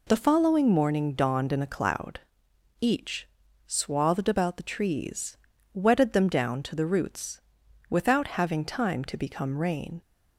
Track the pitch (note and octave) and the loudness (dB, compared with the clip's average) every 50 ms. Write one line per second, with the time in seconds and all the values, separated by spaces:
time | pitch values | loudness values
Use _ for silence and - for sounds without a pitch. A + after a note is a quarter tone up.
0 | _ - A3+ A3 - D4 D4+ E4 E4 D#4+ D#4+ D#4 C#4 B3 F#3+ D#3 D3 D3 D3+ D3+ | _ 2 0 2 4 4 4 6 4 4 4 4 6 6 6 4 4 2 2 0
1 | D3 D3 C#3 C3+ C#3+ C3+ C3 C3 C3 C3+ C#3+ C#3 C#3 - - - A2 F#2+ - - | -2 -2 0 0 0 2 2 0 0 0 -2 -2 -2 -6 -4 -2 -2 0 0 -2
2 | - - - - _ _ _ _ _ _ _ _ _ _ _ _ A#3 A#3+ G3+ - | -6 -10 -14 -18 _ _ _ _ _ _ _ _ _ _ _ _ 0 0 0 0
3 | - - - - - _ _ _ _ _ _ _ _ _ - - - - C#3+ C#3+ | -4 -10 -10 -10 -12 _ _ _ _ _ _ _ _ _ -6 -6 -4 -2 0 2
4 | D3 D#3+ F3 G#3 G3 A3 G#3 G3+ F3+ F3 - - - - - - G#3 G3 D#3 A#2+ | 2 2 2 2 0 0 0 2 0 -2 -4 -8 -12 -12 -6 -4 -2 -2 -2 -4
5 | - - - - - - - _ _ _ _ _ _ _ _ F#3+ F#3 A3 A#3+ A#3+ | -4 -8 -8 -10 -10 -12 -14 _ _ _ _ _ _ _ _ 0 2 4 6 6
6 | C4+ A3+ - G3+ F#3+ F3+ - C#3+ B2 B2 A#2+ C3+ C#3+ - - D#3 D#3 E3 G3 F#3 | 4 4 4 2 2 4 2 0 -2 -2 -4 -6 -8 -8 -4 -4 -2 0 0 0
7 | D3 - _ - - - - - _ _ _ _ _ _ - _ _ _ - F3 | -2 -4 _ -12 -12 -12 -14 -16 _ _ _ _ _ _ -20 _ _ _ -2 0
8 | - B3 B3+ C#4+ C#4+ - - - F3 E3 E3+ D#3 D#3 - - - A#3 F#3 E3 B2 | 2 4 2 2 0 -4 -2 -2 -2 0 0 -4 -4 -4 -4 -2 -2 -2 -2 -4
9 | C3+ - - - C#3+ - - - C3+ C3+ C3+ C#3+ E3 F3+ E3 C#3+ - - E3 E3+ | -4 -6 -6 -8 -8 -8 -6 -6 -4 -4 -2 -2 -2 -2 -2 -4 -6 -10 -12 -14
10 | _ _ _ _ _ _ _ | _ _ _ _ _ _ _